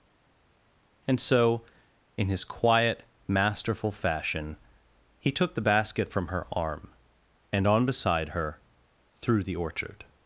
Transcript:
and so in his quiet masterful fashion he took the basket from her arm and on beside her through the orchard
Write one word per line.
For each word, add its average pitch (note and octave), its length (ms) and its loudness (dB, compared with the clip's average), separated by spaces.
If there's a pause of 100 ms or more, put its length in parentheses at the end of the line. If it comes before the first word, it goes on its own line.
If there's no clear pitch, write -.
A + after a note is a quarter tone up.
(1040)
and C3 140 2
so A#2 440 4 (520)
in G2+ 120 0
his G2 160 -2
quiet A#2 600 2 (240)
masterful G2+ 640 0
fashion D#2 680 -4 (600)
he C#3 140 -2
took F3 220 -2
the - 80 -4
basket G#2+ 520 0
from F2+ 180 -2
her F2 260 -6
arm D#2+ 420 -6 (560)
and G2 160 2
on A2 180 4
beside E2+ 440 -2
her D#2 340 -6 (540)
through A2 300 0
the F#2 100 -6
orchard - 520 -8 (180)